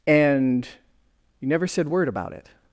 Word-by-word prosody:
"And 135 -4 +4 0.7
you 130 - -8
never 165 +5 +1
said 175 -3 -2
word 175 +3 0
about 90 -3 -6
it!" - - -19
145 Hz, 155 wpm, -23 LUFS, 130-165 Hz, 0.7 s, And